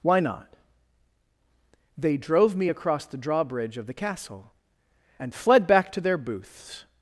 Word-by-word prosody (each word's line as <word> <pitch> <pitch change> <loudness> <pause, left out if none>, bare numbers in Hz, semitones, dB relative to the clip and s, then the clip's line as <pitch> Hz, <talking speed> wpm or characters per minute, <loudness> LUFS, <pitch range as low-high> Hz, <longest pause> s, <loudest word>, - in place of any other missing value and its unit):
Why 180 +3 +4
not? 160 -6 -5 1.4
They 155 -3 0
drove 165 - +3
me 185 -2 0
across 160 -3 -3
the 135 - -13
drawbridge 130 -6 -3
of 120 -3 -10
the 130 - -11
Castle, 115 - -9 0.7
and 125 -2 -10
fled 245 -4 +5
back 195 0 +5
to 195 -1 -6
their 185 -1 +1
booths. 110 -7 -12
160 Hz, 145 wpm, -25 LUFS, 125-185 Hz, 1.4 s, fled